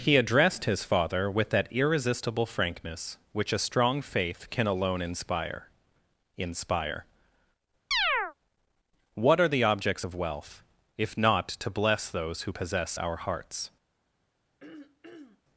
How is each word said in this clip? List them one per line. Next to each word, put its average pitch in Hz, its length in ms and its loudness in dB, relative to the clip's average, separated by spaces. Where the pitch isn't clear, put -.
He 151 140 6
addressed 127 500 4
his 101 180 0
father 92 460 2
with 104 220 0
that 101 180 2
irresistible 123 800 0
frankness - 720 -4
which 104 200 -2
a 104 60 0
strong 127 420 0
faith 90 480 -4
can 117 160 0
alone 95 340 0
inspire 85 680 -6
inspire. 85 680 -4
What 139 240 6
are 175 80 4
the 139 160 2
objects 104 420 2
of 90 120 -6
wealth, 80 480 -6
if 110 220 -2
not 110 300 4
to - 200 -6
bless 104 400 2
those 82 340 -4
who 95 100 -4
possess 90 480 -4
our 85 180 -2
hearts? - 540 -8